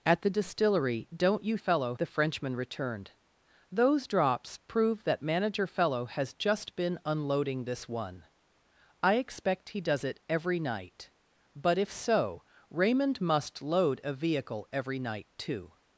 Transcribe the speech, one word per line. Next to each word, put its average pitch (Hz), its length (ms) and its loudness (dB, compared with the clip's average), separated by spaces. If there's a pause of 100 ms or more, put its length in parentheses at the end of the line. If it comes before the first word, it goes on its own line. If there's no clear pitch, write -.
"At 170 200 4
the 202 80 2
distillery, 180 840 0
don't 185 280 2
you 214 140 0
fellow?" 139 400 0
the 165 100 -2
Frenchman 151 480 0
returned. 120 560 -6 (580)
"Those 254 380 2
drops 147 640 2
prove 220 340 2
that - 180 0
manager 185 460 0
fellow 139 380 0
has 135 280 -4
just - 440 -2
been 175 280 -2
unloading 139 600 0
this 123 240 -6
one. 95 360 -6 (800)
I 190 120 4
expect - 560 -2
he 202 100 -4
does 147 240 0
it 131 240 -4
every 165 320 0
night. 107 500 -6 (420)
But 170 240 2
if 196 140 0
so, 120 540 0 (260)
Raymond 247 500 2
must 160 400 0
load 151 440 2
a 143 80 -4
vehicle 135 580 -2
every 131 300 -4
night 107 260 -6 (100)
too." 95 360 -6 (240)